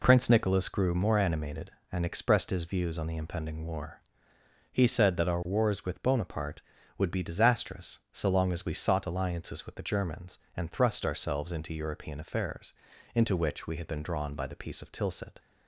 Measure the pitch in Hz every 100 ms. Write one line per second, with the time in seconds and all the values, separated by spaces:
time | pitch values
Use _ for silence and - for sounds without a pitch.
0 | - 127 - 120 95 95 - - 92 87
1 | 101 110 92 80 76 78 80 _ _ 90
2 | 85 - - 107 - 90 87 92 87 82
3 | 80 82 78 82 78 78 82 80 73 -
4 | _ _ _ _ _ _ _ - 123 -
5 | 101 85 85 87 87 104 110 101 92 -
6 | 127 131 98 - 73 - _ _ _ -
7 | 95 92 87 85 117 117 - - - -
8 | _ - 101 92 92 85 - 80 - 95
9 | 87 87 92 87 - - - - 92 104
10 | 92 82 90 - _ - 85 - 120 -
11 | 80 73 - 73 78 85 78 78 78 73
12 | - 73 80 113 92 - - - _ -
13 | - 117 117 92 80 - - 78 82 76
14 | 76 80 73 73 69 73 - - - -
15 | 98 - - - _ _